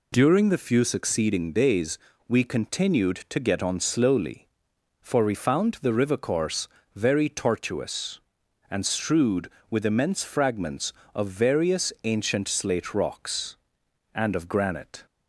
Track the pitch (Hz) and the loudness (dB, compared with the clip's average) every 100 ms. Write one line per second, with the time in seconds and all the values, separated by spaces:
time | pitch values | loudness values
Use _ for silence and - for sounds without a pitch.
0 | _ 123 139 190 208 175 - 120 120 101 | _ 4 6 6 4 0 2 2 2 -2
1 | - - 107 98 85 80 135 95 78 - | -2 0 0 0 -2 2 2 2 -2 -8
2 | _ _ - 123 123 135 113 - 196 151 | _ _ 0 0 2 -2 -2 0 2 2
3 | 92 92 - 151 113 90 92 92 - - | 2 -2 -6 -4 0 0 0 -2 -4 2
4 | 123 131 71 - _ _ _ _ _ _ | 2 2 -2 -10 _ _ _ _ _ _
5 | - 123 107 101 - 143 220 - 131 113 | -2 2 2 0 0 0 0 0 0 0
6 | 143 131 - 87 78 - - _ _ 101 | 0 -2 -2 -2 -2 -6 -10 _ _ -2
7 | 117 143 151 - 123 110 - 85 60 - | 0 2 0 0 0 0 -4 -6 -6 -8
8 | - - _ _ _ _ _ 98 95 - | -10 -14 _ _ _ _ _ -4 -4 -4
9 | - 160 127 90 85 _ _ 110 107 110 | 0 2 4 0 -4 _ _ -2 0 2
10 | 151 190 - - 135 110 82 71 - - | 0 -2 -4 0 0 0 -6 -4 -10 -10
11 | - - 101 92 120 147 175 185 - - | -10 -6 -4 2 2 4 2 0 -2 -4
12 | 113 110 - 104 98 - 98 90 - 104 | -2 -2 0 -2 -2 -4 0 -2 -2 -2
13 | 80 - - - - - _ _ _ _ | -2 -4 -8 -8 -8 -14 _ _ _ _
14 | _ - 110 90 85 104 98 80 - - | _ -2 0 -2 -2 0 0 -4 -12 -20
15 | - _ | -20 _